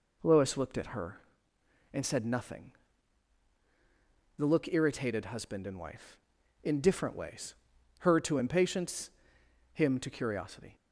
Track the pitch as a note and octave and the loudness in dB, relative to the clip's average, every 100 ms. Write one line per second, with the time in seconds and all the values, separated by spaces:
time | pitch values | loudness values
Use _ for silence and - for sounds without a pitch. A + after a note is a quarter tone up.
0 | _ _ E3 D#3 C3+ - B2+ - - A#2 | _ _ 6 8 6 0 -4 -4 -6 -6
1 | E2+ - _ _ _ _ _ _ _ C3+ | -8 -10 _ _ _ _ _ _ _ -6
2 | C#3 C#3+ A2+ B2 - - B2 _ _ _ | -2 -2 0 -4 -4 -14 -14 _ _ _
3 | _ _ _ _ _ _ _ _ _ _ | _ _ _ _ _ _ _ _ _ _
4 | _ _ _ - D3 D#3+ - E3+ D#3 - | _ _ _ -2 2 2 2 2 2 0
5 | B2+ A2 G2 A2+ - G2+ G2 F#2+ D#2+ - | -2 -2 -4 -8 -8 -8 -8 -8 -10 -12
6 | - - _ _ _ _ - D3 D#3+ F#3 | -20 -20 _ _ _ _ -2 2 2 2
7 | C#3 - D#2+ - - - _ _ _ _ | -6 -6 -10 -10 -16 -18 _ _ _ _
8 | F3+ E3 - C#3+ B2+ F3 F3 G3 F3 - | 4 4 4 0 2 2 2 0 -4 -8
9 | - _ _ _ _ _ _ - D3 B2+ | -12 _ _ _ _ _ _ 2 2 2
10 | C3+ - A#2+ G2 D#2+ - - - _ | -4 -4 -4 -2 -6 -14 -20 -20 _